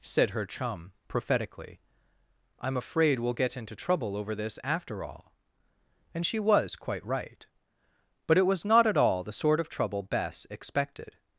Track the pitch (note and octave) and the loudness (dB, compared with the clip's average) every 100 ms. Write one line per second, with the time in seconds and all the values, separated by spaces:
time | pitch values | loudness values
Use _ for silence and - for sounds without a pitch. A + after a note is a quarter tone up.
0 | - - A#2 G#2 G2+ - B2+ F#2+ E2 _ | -2 0 0 0 -6 -6 -6 -6 -12 _
1 | _ A#2+ - B2+ G#2+ - E2+ - _ _ | _ -6 0 -2 -2 -10 -14 -16 _ _
2 | _ _ _ _ _ _ B2+ C3 - E3 | _ _ _ _ _ _ -4 -4 -2 2
3 | D#3+ C3 A#2+ B2 B2+ B2+ A2+ G#2+ - F3+ | 2 4 0 0 -2 -2 -10 -8 -2 -2
4 | A2+ G2+ G#2 G#2+ G#2+ - C3 E3 - G2+ | 0 -4 -4 -4 -4 -4 -4 -4 -4 -8
5 | E2 D#2 - _ _ _ _ _ _ _ | -8 -10 -18 _ _ _ _ _ _ _
6 | _ E3+ F3 A3 G#3 G3 G2 - - G2 | _ -4 -2 0 4 4 2 -8 -6 -6
7 | G#2 C3 - - - _ _ _ _ _ | -4 -6 -6 -16 -20 _ _ _ _ _
8 | _ _ - D#3+ F#3+ F#3+ G3+ A3+ A3+ E3 | _ _ 2 4 4 2 6 6 6 4
9 | A#2 F#2 F#2+ - D3+ D#3 E3 - G#2+ G2+ | 4 2 -2 0 2 2 0 -2 -2 -2
10 | F#2+ A#2 F#2 - - G#2+ - - C#3 - | -2 -2 -2 -4 -6 -8 -4 -2 -2 -8
11 | - _ _ | -14 _ _